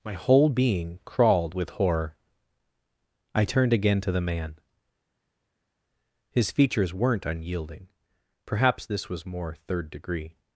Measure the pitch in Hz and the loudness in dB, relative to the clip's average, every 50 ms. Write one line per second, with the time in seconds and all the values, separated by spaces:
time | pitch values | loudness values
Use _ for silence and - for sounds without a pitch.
0 | _ 110 101 82 - - 131 139 147 156 123 127 131 127 101 87 82 85 85 - | _ -8 -10 -6 2 4 6 6 6 4 2 2 0 0 0 -2 -4 -6 -10 -14
1 | _ - - - 120 113 101 87 85 82 90 92 87 - - - 101 90 85 80 | _ -8 0 2 4 4 4 2 0 -2 -4 -4 -6 -6 -2 0 0 2 2 0
2 | 80 78 - _ _ _ _ _ _ _ _ _ _ _ _ _ _ _ _ _ | -2 -4 -8 _ _ _ _ _ _ _ _ _ _ _ _ _ _ _ _ _
3 | _ _ _ _ _ _ _ 107 107 - - 131 127 120 117 104 98 101 101 98 | _ _ _ _ _ _ _ 0 0 2 2 2 4 4 2 2 4 2 2 2
4 | 95 98 90 92 90 87 85 82 80 78 78 _ _ _ _ _ _ _ _ _ | 0 0 -2 0 0 -2 -2 -4 -4 -8 -10 _ _ _ _ _ _ _ _ _
5 | _ _ _ _ _ _ _ _ _ _ _ _ _ _ _ _ _ _ _ _ | _ _ _ _ _ _ _ _ _ _ _ _ _ _ _ _ _ _ _ _
6 | _ _ _ _ _ _ _ 123 110 - - - 143 131 - 110 95 85 87 92 | _ _ _ _ _ _ _ 0 0 2 4 2 2 2 4 0 -2 -2 0 -2
7 | 113 131 120 98 - 80 82 82 82 85 90 85 78 76 80 - 92 _ _ _ | 0 0 0 0 -2 -4 -4 -4 -4 -6 -6 -6 -6 -8 -12 -16 -18 _ _ _
8 | _ _ _ _ _ _ _ _ _ - 113 107 131 127 123 - - - 107 98 | _ _ _ _ _ _ _ _ _ -6 -2 2 2 2 0 0 -6 -6 -6 -6
9 | - - 92 85 - 90 90 90 85 82 80 _ _ - 92 87 82 78 - 78 | -4 -6 -8 -8 -8 -8 -6 -6 -6 -6 -8 _ _ -4 -4 -4 -4 -6 -12 -12
10 | - - 87 82 78 80 _ _ _ _ _ | -6 -4 -4 -4 -4 -8 _ _ _ _ _